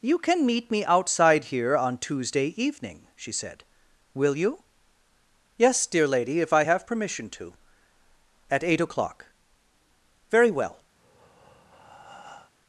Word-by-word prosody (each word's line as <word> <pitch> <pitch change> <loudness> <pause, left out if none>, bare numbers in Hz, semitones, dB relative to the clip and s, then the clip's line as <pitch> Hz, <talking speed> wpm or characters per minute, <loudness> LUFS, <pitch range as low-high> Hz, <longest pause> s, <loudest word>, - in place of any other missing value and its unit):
"You 310 +9 +2
can 335 -4 +1
meet 235 0 -2
me 210 -2 0
outside 170 -3 +4
here 130 +2 -1
on 125 -2 -2
Tuesday 135 +2 -3
evening," 285 +5 -6
she - - -13
said. - - -7 0.5
"Will 140 +1 0
you?" 215 - -2 0.9
"Yes, 250 +1 +4
dear 165 -9 +2
lady, 135 +3 -1
if 160 -1 -2
I 155 -1 +6
have 170 +4 +1
permission 210 - -6
to." - - -15 1.0
"At 140 +1 0
eight 170 0 +1
o'clock." 165 - -6 1.0
"Very 230 +2 +6
well." - - -5
170 Hz, 125 wpm, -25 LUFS, 140-235 Hz, 1.0 s, I